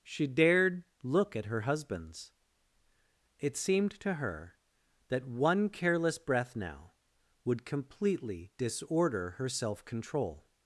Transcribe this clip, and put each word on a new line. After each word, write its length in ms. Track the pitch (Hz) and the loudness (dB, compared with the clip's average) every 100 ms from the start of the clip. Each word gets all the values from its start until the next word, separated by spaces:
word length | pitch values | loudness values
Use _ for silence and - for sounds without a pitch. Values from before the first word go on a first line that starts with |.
She 240 | - - 143 | -12 -4 0
dared 560 | 127 160 180 185 180 - _ | 6 6 8 4 0 -12 _
look 320 | 127 165 202 | 0 2 2
at 100 | - | -2
her 160 | 104 113 | -2 -2
husbands. 720 | 113 151 143 90 80 82 - _ _ _ _ _ _ _ _ _ _ _ | 0 -2 -2 -6 -6 -14 -16 _ _ _ _ _ _ _ _ _ _ _
It 180 | 147 143 | -6 -2
seemed 440 | - 190 202 - | 0 2 2 -2
to 140 | 202 165 | -4 -2
her 420 | 120 80 85 _ _ _ _ _ _ | -4 -4 -12 _ _ _ _ _ _
that 180 | 127 131 | -4 -4
one 440 | 120 151 190 208 | 0 2 4 0
careless 480 | - 175 170 165 156 | 0 0 2 2 -2
breath 400 | - 123 123 | 0 0 0
now 380 | 117 87 71 80 _ _ _ _ _ | -6 -8 -10 -18 _ _ _ _ _
would 200 | 123 120 | -2 -2
completely 840 | - 143 127 - 202 185 117 87 90 - | -2 -6 -8 -2 0 0 -4 -8 -10 -4
disorder 760 | 120 - - 160 175 104 90 | -4 -4 -2 2 2 2 -4
her 160 | - 131 | -4 -4
self 380 | - 110 104 | -2 -4 -4
control. 640 | - 113 - 147 101 73 _ _ | -6 -8 -4 -2 -2 -6 _ _